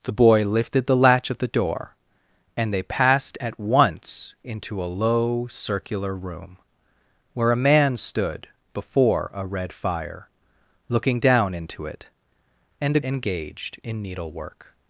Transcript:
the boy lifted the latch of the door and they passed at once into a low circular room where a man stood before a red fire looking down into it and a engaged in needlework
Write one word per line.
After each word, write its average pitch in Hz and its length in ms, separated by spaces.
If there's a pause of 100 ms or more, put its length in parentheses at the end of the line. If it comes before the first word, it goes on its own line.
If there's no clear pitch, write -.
the - 80
boy 110 340
lifted 117 420
the 135 80
latch 127 340
of 131 80
the 127 100
door 90 480 (600)
and 110 160
they 95 80
passed 131 580
at 117 200
once 110 760 (100)
into 104 380
a 90 40
low 117 640
circular 98 720
room 90 400 (760)
where 117 160
a 120 40
man 139 420
stood - 500 (260)
before 101 580
a 98 140
red 92 260
fire 82 560 (640)
looking 120 300
down 113 340
into 82 320
it - 220 (720)
and 147 180
a - 40
engaged 107 800
in 113 200
needlework 82 720 (160)